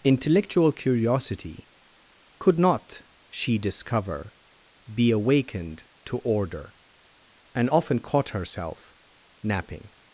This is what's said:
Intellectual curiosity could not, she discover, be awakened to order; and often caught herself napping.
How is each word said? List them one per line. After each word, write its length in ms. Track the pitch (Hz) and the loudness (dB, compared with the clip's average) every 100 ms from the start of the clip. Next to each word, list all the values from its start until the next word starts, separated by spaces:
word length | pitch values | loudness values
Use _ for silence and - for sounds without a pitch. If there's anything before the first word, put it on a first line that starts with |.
Intellectual 680 | 139 131 151 180 190 180 160 | 4 4 4 2 2 2 2
curiosity 960 | - 131 123 113 131 - 95 82 78 - _ _ _ _ _ _ _ | 2 -2 0 2 0 -2 -8 -10 -14 -20 _ _ _ _ _ _ _
could 180 | - 165 | 2 4
not, 460 | 180 127 - - - _ _ | 4 2 -4 -20 -20 _ _
she 300 | - - 110 | -6 -2 0
discover, 760 | 101 - - 113 98 73 101 _ _ _ _ _ - | 0 -4 -2 -4 -2 -8 -10 _ _ _ _ _ -10
be 200 | 110 120 | 2 2
awakened 720 | 110 110 143 127 98 82 80 - _ | 4 4 2 2 -8 -8 -12 -18 _
to 120 | - 120 | -8 -4
order; 540 | 120 107 95 82 - _ _ _ _ _ _ _ _ | 0 0 0 -6 -12 _ _ _ _ _ _ _ _
and 160 | 127 120 | -2 2
often 320 | 156 - 120 | 2 2 -4
caught 300 | - 143 - | 0 -2 0
herself 680 | 98 87 - 82 - - _ _ _ _ _ | -6 -6 -6 -8 -10 -18 _ _ _ _ _
napping. 460 | 107 98 - 87 101 _ _ | -4 -4 -6 -14 -16 _ _